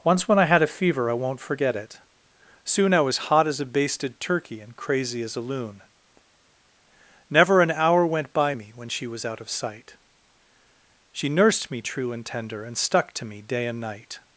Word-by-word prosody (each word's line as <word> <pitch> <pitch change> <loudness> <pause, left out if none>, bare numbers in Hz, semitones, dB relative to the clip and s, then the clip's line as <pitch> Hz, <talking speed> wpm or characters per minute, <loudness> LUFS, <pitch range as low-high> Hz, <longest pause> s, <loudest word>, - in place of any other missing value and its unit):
Once 180 +2 +3
when 210 -2 +5
I 190 - +7
had 170 -1 +6
a - - +4
fever 150 -8 0
I - - 0
won't 130 +2 -4
forget 140 -2 -2
it 105 +2 -11 0.6
soon 195 -2 +3
I 175 - +6
was 130 -3 -1
hot 155 +1 +5
as 150 -2 -3
a 145 - -3
basted 140 -1 -2
turkey 170 -11 -3
and 110 +3 -20
crazy 125 -4 -3
as 110 0 -8
a 120 - -5
loon; 120 -5 -8 1.5
Never 180 +5 +7
an 170 -2 +5
hour 165 +2 +4
went 155 -4 -2
by 145 -2 +1
me 110 -6 -10
when 120 -1 -14
she 125 - -4
was 115 -1 -9
out 110 -1 -7
of - - -15
sight - - -7 1.2
She - - -4
nursed 195 +9 +4
me 125 -4 -7
true 125 0 -5
and 115 -1 -11
tender, 110 -3 -8
and 120 +1 -12
stuck - - +1
to - - -6
me 105 -2 -14
day 120 +3 -4
and 115 0 -6
night. 110 -1 -11
130 Hz, 200 wpm, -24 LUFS, 115-160 Hz, 1.5 s, I